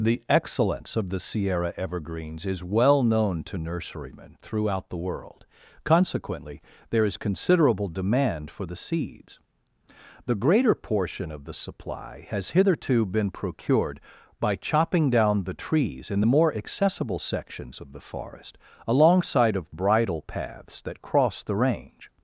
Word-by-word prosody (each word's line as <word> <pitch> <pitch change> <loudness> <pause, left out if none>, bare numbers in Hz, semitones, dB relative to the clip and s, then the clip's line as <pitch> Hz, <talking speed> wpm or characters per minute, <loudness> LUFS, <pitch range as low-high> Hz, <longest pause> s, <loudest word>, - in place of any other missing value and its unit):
The 115 +2 +1
excellence - - +1
of 105 -5 -2
the 95 - -2
Sierra 90 -4 -2
evergreens 80 -3 -7
is 95 -2 -4
well 125 +9 +4
known 110 -8 +2
to 95 - -7
nurserymen 85 +1 -8
throughout 105 -3 -3
the 90 - -6
world, 90 +2 -7 0.4
consequently 160 - +1 0.3
there 110 -1 +3
is 105 - -1
considerable 105 - +2
demand 95 - 0
for 95 - -8
the 90 0 -9
seeds. 165 - -6 0.8
The 120 - 0
greater 210 - +5
portion 95 -6 -3
of 75 -2 -11
the - - -11
supply - - -10
has 100 -2 -4
hitherto 165 - +3
been 100 +1 0
procured - - -1 0.4
by - - +1
chopping 155 -2 +2
down 105 -4 +3
the 90 0 -6
trees 105 - -2
in 100 0 +1
the 105 - +3
more 150 +6 +5
accessible 145 - -2
sections 60 +1 -6
of 70 - -16
the 70 - -14
forest - - -11 0.3
alongside 140 - +5
of 90 -5 -5
bridle 95 -1 +1
paths - - -9
that - - -10
cross - - +1
the - - -4
range. - - -2
105 Hz, 145 wpm, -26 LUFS, 90-130 Hz, 0.8 s, greater